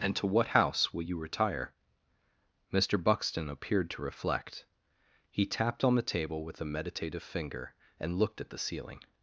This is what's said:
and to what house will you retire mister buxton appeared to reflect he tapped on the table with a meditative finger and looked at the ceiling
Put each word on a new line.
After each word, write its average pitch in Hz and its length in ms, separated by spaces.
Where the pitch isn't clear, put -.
and 98 140
to - 100
what 101 220
house - 480
will 85 80
you 85 160
retire 80 560
mister 95 240
buxton 85 540
appeared 87 420
to - 120
reflect - 640
he 101 160
tapped 117 380
on 123 140
the 117 120
table 78 360
with 80 160
a 76 140
meditative 80 500
finger 69 500
and 87 180
looked 104 240
at - 100
the - 80
ceiling - 420